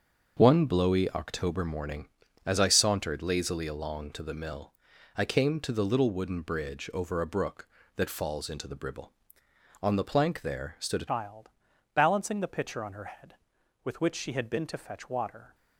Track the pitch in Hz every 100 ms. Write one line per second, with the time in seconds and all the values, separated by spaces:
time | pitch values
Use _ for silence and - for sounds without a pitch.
0 | _ _ _ - 117 165 147 90 92 92
1 | 95 82 - - 90 82 85 76 73 73
2 | 67 _ _ _ - 95 95 - 107 98
3 | 87 73 85 90 85 85 80 76 76 76
4 | 76 - 80 78 78 71 - _ _ -
5 | - - 104 - 139 156 - 110 98 131
6 | 127 92 92 87 82 82 71 69 - -
7 | 87 85 82 101 80 - - _ _ -
8 | 92 - 82 76 78 78 71 69 67 67
9 | 69 _ _ _ _ _ _ - 101 101
10 | - 143 156 - 78 65 73 - - 95
11 | 82 123 104 107 - _ _ _ _ -
12 | 151 202 - 208 175 - - 123 107 101
13 | 101 - - - _ _ _ _ 131 -
14 | 165 - - 131 113 127 156 - - 104
15 | - 127 110 - - _ _